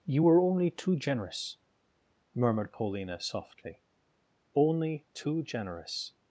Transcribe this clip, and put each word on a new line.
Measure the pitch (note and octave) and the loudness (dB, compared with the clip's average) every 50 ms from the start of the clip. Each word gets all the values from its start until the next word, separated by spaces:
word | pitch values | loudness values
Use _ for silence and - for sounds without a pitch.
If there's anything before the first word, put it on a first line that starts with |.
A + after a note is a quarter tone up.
| _ | _
"You | F3 C3 D3 | 0 2 4
were | E3 E3+ E3 F3 | 6 8 8 8
only | F3+ F3+ F#3 F3+ F3+ E3+ | 6 4 2 2 0 0
too | E3+ - - F#3 F#3 | -2 -2 0 0 0
generous," | C#3+ - C#3+ C3+ A#2 G2 F2+ - - - - - _ _ _ _ _ _ _ _ _ _ _ _ _ _ _ _ | 0 0 -2 -2 -2 -4 -6 -8 -10 -10 -10 -12 _ _ _ _ _ _ _ _ _ _ _ _ _ _ _ _
murmured | A#2+ B2 A#2+ A2 A2 G2+ - | 0 2 2 2 0 -2 -6
Paulina, | - - A2+ G#2 G2 G2+ F#2+ F2+ F2 E2+ | -6 -4 -4 -4 -4 -4 -6 -6 -8 -8
softly; | - - - G2 - - - _ _ F2 F#2+ _ _ _ _ _ _ _ _ _ _ _ _ _ _ _ _ | -8 -6 -6 -8 -8 -10 -20 _ _ -14 -14 _ _ _ _ _ _ _ _ _ _ _ _ _ _ _ _
"only | C#3+ D3 D#3 D#3+ E3 D#3+ D#3+ D#3+ D3 _ _ _ | 4 4 4 2 0 -2 -2 -4 -6 _ _ _
too | - - D3 D3+ E3 C#3+ | -6 -4 -2 -2 -2 -4
generous." | - - A#2 G#2 F#2 F2 E2+ E2+ - - - - - _ _ _ _ | -4 -6 -6 -6 -6 -8 -10 -10 -12 -10 -10 -12 -12 _ _ _ _